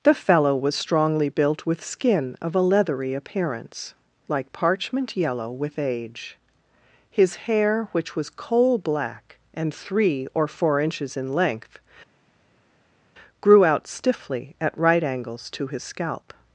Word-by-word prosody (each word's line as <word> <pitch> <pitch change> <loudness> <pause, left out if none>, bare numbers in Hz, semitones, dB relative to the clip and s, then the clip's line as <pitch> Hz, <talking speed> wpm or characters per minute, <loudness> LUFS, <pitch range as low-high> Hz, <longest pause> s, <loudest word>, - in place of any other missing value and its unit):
The 300 - +8
fellow 155 - +4
was 140 +2 0
strongly 155 -2 +1
built 150 +2 0
with 165 0 -2
skin 175 - 0
of 165 +1 -5
a 185 - +4
leathery 175 -9 +2
appearance, 145 - -6 0.3
like 135 -2 -3
parchment 200 +8 -1
yellow 125 -9 -2
with 145 +4 -6
age. 120 -5 -5 0.7
His 185 -3 +4
hair, 215 -1 0
which 165 -3 -3
was 155 -2 -4
coal 245 +1 +2
black 150 -7 -5 0.2
and 160 -1 -4
three 185 -9 -1
or 155 -1 +1
four 150 -1 +1
inches 150 -3 -3
in 135 +1 -4
length, 155 -11 -1 1.6
grew 205 -2 +9
out 155 -3 +2
stiffly 140 - -4
at 155 - -2
right 165 +1 +4
angles 125 -4 -5
to 140 - -5
his 130 -3 -8
scalp. - - -7
155 Hz, 140 wpm, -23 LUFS, 135-185 Hz, 1.6 s, grew